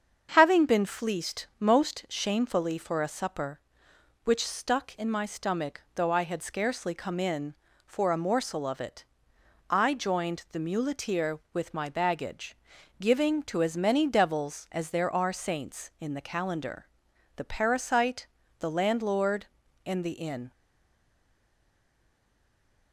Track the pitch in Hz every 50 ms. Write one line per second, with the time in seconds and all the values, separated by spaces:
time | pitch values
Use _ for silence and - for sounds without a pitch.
0 | _ _ _ _ _ - - 320 320 320 370 349 311 285 233 208 202 - - -
1 | 233 220 208 175 160 - - - - _ _ _ 208 214 226 277 302 - - -
2 | - _ - - - 208 202 220 247 - - 180 165 165 160 165 - - 170 160
3 | 151 151 - - 196 - - - 147 139 147 _ _ _ _ _ _ - - _
4 | _ _ _ _ _ 226 233 226 - - - - - - 247 277 - - - -
5 | 220 226 220 208 208 208 - - - 202 180 170 156 143 - - _ _ _ -
6 | 175 170 170 175 175 160 180 165 - - - 196 202 240 247 - - 180 170 -
7 | - 196 180 175 185 185 165 147 147 147 147 _ _ _ _ _ _ _ - -
8 | 202 180 170 160 170 180 220 254 - - - 156 143 135 131 - 127 - _ -
9 | - _ _ _ _ _ _ _ _ - _ _ _ _ 175 190 220 262 294 240
10 | - 196 185 180 170 170 170 - - _ - 165 160 165 185 220 254 285 285 -
11 | - - 196 170 160 156 156 156 _ _ _ 180 160 - - 160 151 143 139 -
12 | 175 180 175 151 139 95 - - - - - _ _ _ - - - _ _ _
13 | 185 214 254 254 302 302 311 311 277 - - 170 165 165 160 170 185 208 247 285
14 | 311 285 233 220 185 160 156 151 143 143 - - - _ - 170 165 160 - 170
15 | 175 180 - 180 185 185 185 - - - 170 151 127 82 - - - - _ _
16 | 165 147 143 139 - - - 175 185 190 175 160 139 117 - - - _ _ _
17 | _ _ _ _ _ _ _ - - _ - - 220 226 247 254 - - 262 240
18 | 240 254 247 - - _ _ _ _ _ _ _ - 165 156 170 190 208 226 233
19 | 226 208 196 196 196 196 202 202 - _ _ _ _ _ _ _ _ - 190 185
20 | 170 170 - - 160 156 143 120 123 127 _ _ _ _ _ _ _ _ _ _
21 | _ _ _ _ _ _ _ _ _ _ _ _ _ _ _ _ _ _ _ _
22 | _ _ _ _ _ _ _ _ _ _ _ _ _ _ _ _ _ _